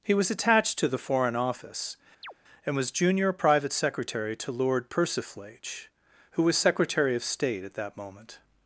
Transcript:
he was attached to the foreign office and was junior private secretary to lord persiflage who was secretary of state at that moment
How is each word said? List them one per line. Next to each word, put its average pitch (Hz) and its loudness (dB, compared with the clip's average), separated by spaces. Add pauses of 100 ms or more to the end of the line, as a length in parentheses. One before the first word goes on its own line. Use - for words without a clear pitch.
he 202 2
was 202 2
attached 220 2
to 160 2
the 131 0
foreign 131 0
office 120 -4 (720)
and 147 -2
was 131 -2
junior 190 2
private 147 4
secretary 113 -4
to - -8
lord 127 0
persiflage - -6 (400)
who 165 2
was 165 4
secretary 156 2
of 120 -4
state 104 -4
at 98 -12
that 104 -8
moment 101 -16 (260)